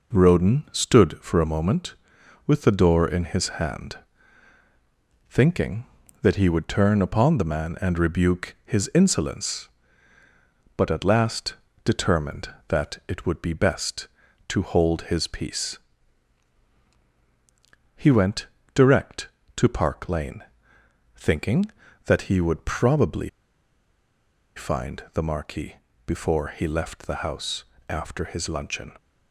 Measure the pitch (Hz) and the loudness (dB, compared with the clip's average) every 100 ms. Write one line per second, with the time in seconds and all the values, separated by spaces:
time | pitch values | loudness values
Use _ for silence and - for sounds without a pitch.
0 | _ 95 90 87 92 135 - - - 120 | _ 6 6 6 4 2 -2 -8 4 6
1 | 82 - - 87 80 78 82 170 - - | 6 0 -2 0 0 -2 -2 -2 -4 -20
2 | _ _ _ _ - 147 - 95 90 82 | _ _ _ _ -2 2 2 4 4 4
3 | 82 87 85 95 - - 78 53 - - | 2 -2 -4 -4 -4 -6 -6 -6 -12 -16
4 | _ _ _ _ _ _ _ _ _ _ | _ _ _ _ _ _ _ _ _ _
5 | _ _ _ - 143 - 65 107 - _ | _ _ _ 2 2 2 -4 -6 -12 _
6 | _ _ 104 95 92 82 - - 101 104 | _ _ 2 4 2 2 -2 0 2 2
7 | 92 110 135 151 82 78 80 - 95 87 | 0 2 2 2 -2 -4 -6 -4 -2 2
8 | 85 87 90 90 - - - 107 95 165 | 0 2 2 0 -6 -18 -4 -4 2 4
9 | 190 - - - - - - _ _ _ | 4 2 -4 -8 -10 -10 -14 _ _ _
10 | _ _ _ _ _ _ _ - 95 80 | _ _ _ _ _ _ _ -2 -2 0
11 | 90 113 113 - - - _ _ - 110 | 2 2 2 -4 -12 -14 _ _ -4 -2
12 | - 85 73 82 - - _ 78 73 - | 0 0 -2 -10 -16 -18 _ -4 -4 -12
13 | - - - 80 87 80 98 - - - | -12 -6 -4 -4 -6 0 0 0 -10 -10
14 | - _ _ _ - 104 92 90 82 80 | -18 _ _ _ -4 -4 0 2 2 0
15 | - 85 - - 85 - - - _ _ | -4 -4 -4 -8 -10 -8 -10 -12 _ _
16 | _ _ _ _ _ _ _ _ _ _ | _ _ _ _ _ _ _ _ _ _
17 | _ _ _ _ _ _ _ _ _ _ | _ _ _ _ _ _ _ _ _ _
18 | 156 117 95 - - _ _ - 135 127 | 4 4 2 -2 -14 _ _ 4 6 4
19 | - - - _ _ - 120 - 80 - | 0 -16 -16 _ _ 0 0 2 -2 -2
20 | - 85 69 - - _ _ _ _ _ | -6 -6 -6 -12 -20 _ _ _ _ _
21 | _ _ - 76 - 139 208 _ - _ | _ _ -2 0 0 0 0 _ -20 _
22 | - 90 - 95 85 80 - - 120 151 | 0 0 2 0 0 -2 -6 0 2 2
23 | 95 80 78 _ _ _ _ _ _ _ | 0 -2 -10 _ _ _ _ _ _ _
24 | _ _ _ _ _ - - 67 65 67 | _ _ _ _ _ -14 -6 -6 -6 -12
25 | - - 80 76 - - - - _ _ | -8 -6 -4 -6 -8 -10 -12 -16 _ _
26 | - 85 - 80 73 - 82 80 78 - | -8 -4 0 -2 -2 -6 -4 -4 -6 -12
27 | - 73 80 69 - - _ _ - 80 | -10 -8 -8 -8 -8 -10 _ _ -10 -10
28 | - - 82 87 - 76 71 - - - | -8 -10 -8 -6 -6 -8 -8 -12 -12 -20
29 | _ _ _ | _ _ _